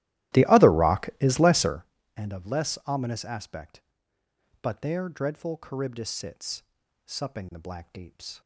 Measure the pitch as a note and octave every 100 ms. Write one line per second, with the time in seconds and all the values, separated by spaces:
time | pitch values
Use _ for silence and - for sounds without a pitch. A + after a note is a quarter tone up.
0 | _ _ _ B2+ C3+ A3+ C#3+ D#2+ E2 E2+
1 | - _ C3+ B2+ E3+ - E2 F2 _ _
2 | _ - G#2+ F#2+ F#2 C#3 D#3 - - C#3
3 | B2+ A2+ - A#2 - D#2+ D#2 _ _ _
4 | _ _ _ _ _ _ B2 G#2 D3 F3
5 | F#3 D3 C#3 D3+ E3+ D#3+ - C3+ C3+ A#2
6 | G#2+ - F#2+ - - - _ _ _ _
7 | _ - C#3 A2 F#2 E2+ F2 F2 - F#2
8 | F2 _ - -